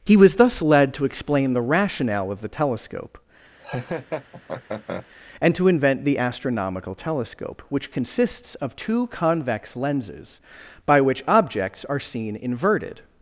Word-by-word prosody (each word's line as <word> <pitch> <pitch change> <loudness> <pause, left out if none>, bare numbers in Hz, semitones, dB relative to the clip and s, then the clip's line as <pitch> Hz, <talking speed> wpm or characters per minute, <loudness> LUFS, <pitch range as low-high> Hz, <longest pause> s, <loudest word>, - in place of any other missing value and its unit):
He 210 0 +8
was 195 -2 +9
thus 240 -2 +5
led 145 -4 +5
to 140 0 -1
explain 135 -1 0
the 125 - +1
rationale 125 - 0
of 100 0 -9
the 105 - -7
telescope, 135 -3 -5 2.2
and 165 0 +4
to 180 +2 +2
invent 140 -7 +3
the 140 -2 +1
astronomical 100 -7 -4
telescope, 130 - -7
which 140 -1 -4
consists 245 - -2
of - - -8
two 235 +3 -2
convex 160 - -2
lenses, 135 -1 -6 0.4
by 145 -1 +7
which 135 0 +1
objects 205 - +2
are 140 +1 -3
seen 110 -5 -6
inverted. 125 +2 -2
140 Hz, 130 wpm, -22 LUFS, 120-165 Hz, 2.2 s, was